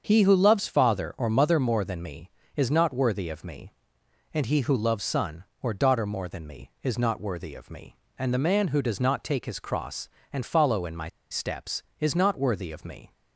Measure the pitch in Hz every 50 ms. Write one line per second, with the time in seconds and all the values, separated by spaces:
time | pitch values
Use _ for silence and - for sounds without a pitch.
0 | _ - 208 226 196 190 196 185 185 202 226 202 - - - 147 131 120 107 90
1 | 85 78 - - 120 113 110 123 147 147 170 151 131 120 113 110 95 90 90 85
2 | 85 82 69 78 80 - _ _ _ _ _ - 135 117 147 160 170 160 - 123
3 | 135 117 98 101 92 82 80 - - 90 76 - - 98 _ _ _ _ _ _
4 | _ _ _ _ _ _ - 160 131 113 147 147 123 147 139 110 107 113 113 107
5 | - - - 143 110 80 78 82 - _ _ _ - 123 104 98 139 131 131 117
6 | 107 104 104 98 92 85 - 85 - - 69 62 - - _ _ - 135 110 110
7 | 120 117 110 - 104 101 90 85 90 80 71 64 - - 80 76 - - _ _
8 | _ _ _ - 131 123 123 127 139 170 196 208 208 156 123 147 117 120 104 -
9 | 127 127 139 110 - - 147 131 - 117 98 - - - - 87 62 - - -
10 | - - _ _ _ _ - 139 123 - - 165 151 135 117 98 87 82 82 82
11 | 80 85 _ _ _ _ - - - - 82 71 _ - - - _ _ _ _
12 | 151 156 143 170 190 202 190 139 135 131 107 90 92 82 78 73 - 87 - -
13 | - - _ _ _ _ _